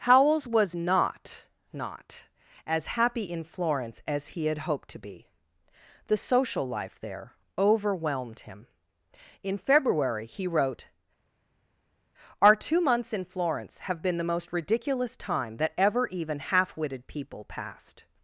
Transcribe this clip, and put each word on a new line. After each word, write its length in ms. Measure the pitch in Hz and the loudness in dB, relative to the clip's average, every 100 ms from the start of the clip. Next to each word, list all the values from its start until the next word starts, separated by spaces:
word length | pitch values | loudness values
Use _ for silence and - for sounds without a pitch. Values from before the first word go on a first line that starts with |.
Howells 420 | - 262 285 311 254 | 8 8 8 4 2
was 280 | 226 196 | 2 2
not 760 | 175 170 185 120 - - - - _ _ | 0 2 2 2 -2 -10 -10 -14 _ _
not 560 | 143 117 69 - - - _ _ - - | -8 -8 -10 -12 -14 -14 _ _ -18 -4
as 300 | 160 - - | -4 -2 0
happy 280 | 240 240 | 0 0
in 200 | 208 170 | -4 -6
Florence 580 | 165 - 170 139 117 - - | -8 -4 0 0 -2 -8 -4
as 220 | 147 - | -4 -4
he 160 | 175 151 | -4 -2
had 140 | 151 | -2
hoped 280 | 160 143 - | -2 -4 -4
to 80 | 117 | -12
be. 280 | 101 87 _ _ _ _ _ _ - - - | -12 -14 _ _ _ _ _ _ -20 -20 -2
The 100 | 214 | -2
social 500 | - 254 262 175 131 | 4 2 2 -2 -2
life 320 | 113 98 - | -4 -6 -8
there 380 | 107 92 113 _ _ - | -10 -8 -12 _ _ 0
overwhelmed 800 | 202 220 202 185 156 135 123 110 | 2 2 0 -2 -2 -2 -4 -10
him. 280 | - 101 - _ _ _ _ - - _ | -14 -16 -18 _ _ _ _ -20 -20 _
In 140 | 196 196 | -6 -4
February 680 | - 285 269 160 131 110 113 | 2 2 4 0 0 -2 -6
he 220 | - 185 | -6 0
wrote: 400 | 165 135 127 - _ _ _ _ _ _ _ _ _ _ _ _ _ - - | 2 2 -4 -16 _ _ _ _ _ _ _ _ _ _ _ _ _ -20 6
"Our 120 | 208 | 6
two 280 | 208 - 330 | 6 2 2
months 320 | 330 240 233 | 4 2 0
in 100 | 196 | -4
Florence 640 | 180 185 175 135 104 - - | -4 -2 0 0 -6 -10 -6
have 140 | 165 | -2
been 160 | 180 170 | 0 0
the 140 | 170 | 0
most 200 | 170 - | -2 -2
ridiculous 640 | 175 156 233 285 254 247 - | -4 0 0 0 -2 -2 -4
time 400 | - 151 113 113 | -4 -2 -2 -2
that 160 | 156 - | -2 2
ever 280 | 202 220 254 | 2 2 -2
even 300 | 180 156 143 | -4 -4 -6
half 380 | - 185 185 - | 0 0 0 -4
witted 300 | 151 127 - | -4 -4 -8
people 400 | 151 143 104 104 | -8 -8 -10 -10
passed. 580 | - 107 - - - _ _ | -10 -10 -10 -14 -14 _ _